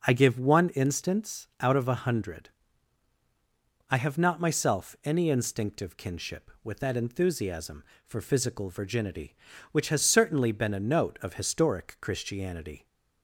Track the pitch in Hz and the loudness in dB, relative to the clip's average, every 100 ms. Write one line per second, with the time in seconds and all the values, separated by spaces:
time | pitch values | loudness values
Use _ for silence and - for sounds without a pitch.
0 | - 123 135 120 131 156 175 139 135 135 | 2 6 6 6 4 6 4 2 0 0
1 | - 202 214 - - _ 123 135 123 117 | 0 -2 -4 -14 -16 _ 2 2 2 -2
2 | - 117 101 80 - _ _ _ _ _ | 0 -2 -2 -12 -18 _ _ _ _ _
3 | _ _ _ _ _ _ _ _ _ 127 | _ _ _ _ _ _ _ _ _ 0
4 | 147 139 175 160 170 - 143 98 - - | 0 2 2 2 0 2 0 0 -4 -8
5 | 147 165 170 131 117 - 104 - 92 - | -2 0 2 2 0 -4 -6 -6 -12 -8
6 | - 85 - - - - 113 101 135 120 | -8 -8 -10 -12 -16 -14 -12 -6 -2 -2
7 | 120 - 180 147 95 82 - 73 - _ | -4 0 0 0 -4 -4 -10 -14 -20 _
8 | _ 113 - 135 123 - 95 90 98 117 | _ -8 0 0 0 -4 -8 -6 -4 -2
9 | 104 85 73 _ - - - 151 - 151 | -4 -6 -14 _ -20 -20 -2 -2 0 0
10 | - 226 226 151 120 107 110 98 107 160 | 4 4 4 2 0 0 -2 -2 0 0
11 | 101 - 98 - 98 - 160 92 - - | 0 -4 -10 -6 -6 2 0 0 -8 -12
12 | - 90 - 98 95 85 80 73 _ _ | -6 -6 -6 -8 -6 -8 -12 -14 _ _
13 | _ _ | _ _